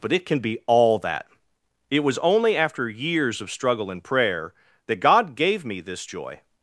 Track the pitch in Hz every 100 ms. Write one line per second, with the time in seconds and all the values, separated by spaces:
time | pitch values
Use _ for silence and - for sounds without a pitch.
0 | 110 180 - 151 113 117 - 117 117 107
1 | 87 78 - _ _ _ _ _ _ 143
2 | 143 123 170 214 226 165 160 - 117 107
3 | 151 165 131 - 98 - 127 113 98 90
4 | - 131 113 87 82 _ _ _ - 107
5 | 139 208 196 117 170 208 131 95 85 90
6 | - 90 65 69 _ _